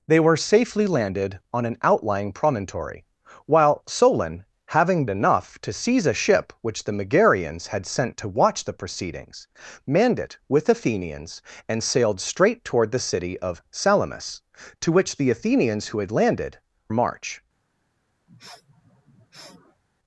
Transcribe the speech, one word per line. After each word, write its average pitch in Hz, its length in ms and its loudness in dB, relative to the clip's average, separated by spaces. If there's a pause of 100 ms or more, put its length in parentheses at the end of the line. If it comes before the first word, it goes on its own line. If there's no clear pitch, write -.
They 160 120 6
were 160 160 6
safely 208 520 2
landed 98 520 -2 (140)
on 120 100 0
an 117 200 -4
outlying 104 500 0
promontory, 95 720 -4 (400)
while 151 400 4
Solon, 98 600 2 (240)
having 170 380 2
enough 101 520 0
to 113 120 -8
seize 233 360 0
a 110 100 0
ship - 340 2 (100)
which - 240 -6
the 110 60 -4
Megarians 101 760 0
had 101 180 -6
sent - 320 -4
to 110 100 -10
watch 135 360 0
the - 100 -8
proceedings, - 720 -12 (400)
manned 190 320 2
it - 300 -10
with 147 200 2
Athenians 92 760 -4 (240)
and 110 160 -4
sailed 107 360 0
straight - 440 0
toward 113 260 0
the 127 80 -4
city 90 400 -4
of 90 320 -8
Salamis, 113 720 -2 (380)
to 165 120 -2
which 185 240 2
the 135 140 0
Athenians 123 600 0
who 107 100 -4
had 95 100 -6
landed 120 480 -2 (320)
march. - 540 -6 (2750)